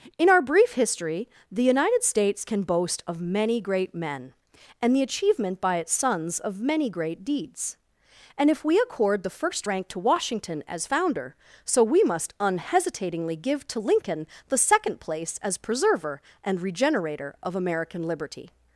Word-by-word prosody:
In 335 Hz, +4 st, +6 dB
our 365 Hz, -1 st, +9 dB
brief 395 Hz, -, +5 dB
history 195 Hz, -4 st, -1 dB, 0.2 s
the 245 Hz, -, 0 dB
United 325 Hz, -, +4 dB
States 205 Hz, -, +2 dB
can 210 Hz, -3 st, -2 dB
boast 175 Hz, -2 st, -1 dB
of 170 Hz, 0 st, -7 dB
many 215 Hz, +6 st, 0 dB
great 190 Hz, -2 st, -2 dB
men, 140 Hz, -6 st, -7 dB, 0.5 s
and 240 Hz, +2 st, +4 dB
the 270 Hz, -, +3 dB
achievement 240 Hz, -, 0 dB
by 185 Hz, -2 st, +1 dB
its 165 Hz, -, -3 dB
sons 170 Hz, -11 st, +1 dB
of 205 Hz, -3 st, -7 dB
many 295 Hz, +2 st, 0 dB
great 165 Hz, -1 st, -6 dB
deeds; 285 Hz, +5 st, -4 dB, 0.6 s
and 285 Hz, +2 st, +4 dB
if 310 Hz, -1 st, 0 dB
we 330 Hz, +6 st, +5 dB
accord 210 Hz, -, +1 dB
the 190 Hz, -, -5 dB
first 330 Hz, -, -4 dB
rank 190 Hz, -2 st, -3 dB
to -, -, -8 dB
Washington 200 Hz, -, 0 dB
as 170 Hz, -2 st, -5 dB
founder, 310 Hz, +3 st, -1 dB, 0.3 s
so 245 Hz, -, +5 dB
we 340 Hz, -, +5 dB
must 165 Hz, -, -1 dB
unhesitatingly 185 Hz, -, -1 dB
give 275 Hz, -, -3 dB
to 230 Hz, -, -4 dB
Lincoln 215 Hz, -, 0 dB, 0.2 s
the 265 Hz, -, +2 dB
second 425 Hz, -, +4 dB
place 160 Hz, 0 st, -6 dB
as 200 Hz, -4 st, -2 dB
preserver 225 Hz, -, 0 dB, 0.2 s
and 190 Hz, -3 st, -2 dB
regenerator 170 Hz, -, -1 dB
of 185 Hz, +1 st, -5 dB
American 170 Hz, -1 st, -3 dB
liberty. 160 Hz, -3 st, -7 dB
200 Hz, 165 wpm, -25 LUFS, 170-280 Hz, 0.6 s, our